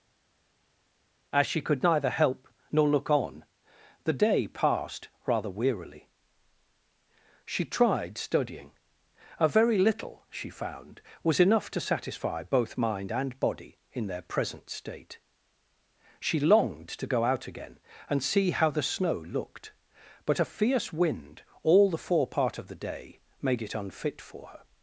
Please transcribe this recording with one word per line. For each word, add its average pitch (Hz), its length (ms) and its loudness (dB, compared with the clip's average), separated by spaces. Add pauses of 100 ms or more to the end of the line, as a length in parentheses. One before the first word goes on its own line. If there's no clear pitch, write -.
(1300)
As 143 140 4
she - 140 -2
could 139 220 0
neither 156 280 4
help - 380 2 (220)
nor 151 160 6
look 143 220 2
on, 131 360 0 (580)
the 160 100 2
day 156 340 4
passed - 640 -2 (160)
rather 110 240 0
wearily. 92 600 -4 (1400)
She - 200 -4
tried 113 520 0
studying; 92 560 -4 (680)
a 160 80 4
very 220 320 4
little, 196 500 0
she - 200 -10
found, 76 520 -10 (220)
was 160 160 2
enough 190 320 4
to 170 100 -4
satisfy 110 640 -4
both 120 340 0
mind 101 340 -2
and 127 300 -6
body 95 380 -4 (120)
in 113 160 -6
their 90 160 -6
present - 460 -6
state. - 500 -14 (1000)
She - 200 -2
longed 135 480 2
to - 180 -10
go 117 180 0
out 127 240 -2
again 65 320 -14 (300)
and 147 120 0
see 196 300 0
how 156 180 0
the 147 120 -2
snow 160 360 -2
looked, 92 540 -8 (540)
but 147 140 2
a 160 100 0
fierce 240 420 0
wind 107 500 -2 (200)
all 196 280 6
the 165 140 -4
fore 156 240 2
part 131 300 0
of 98 100 -10
the 92 120 -12
day 71 400 -8 (200)
made 131 220 -2
it 104 120 -8
unfit 107 460 -6
for - 280 -16
her. - 160 -18 (200)